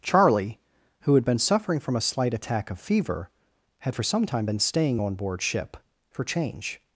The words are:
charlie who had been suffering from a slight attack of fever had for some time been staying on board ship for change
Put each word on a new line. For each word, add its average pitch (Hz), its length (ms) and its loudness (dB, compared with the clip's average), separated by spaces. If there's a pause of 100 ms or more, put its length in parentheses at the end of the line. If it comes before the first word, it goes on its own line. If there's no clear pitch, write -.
charlie 117 580 4 (420)
who 143 140 4
had 123 100 6
been 120 140 2
suffering 175 400 0
from 127 160 -4
a 113 60 0
slight 123 320 -2
attack 110 360 -4
of 95 100 -8
fever 92 500 -2 (500)
had - 160 -4
for 113 80 -4
some 220 220 0
time 113 200 -2
been 104 160 -2
staying 139 420 0
on 101 160 -2
board 95 260 -4
ship - 360 -4 (340)
for 131 140 -6
change - 560 -6 (160)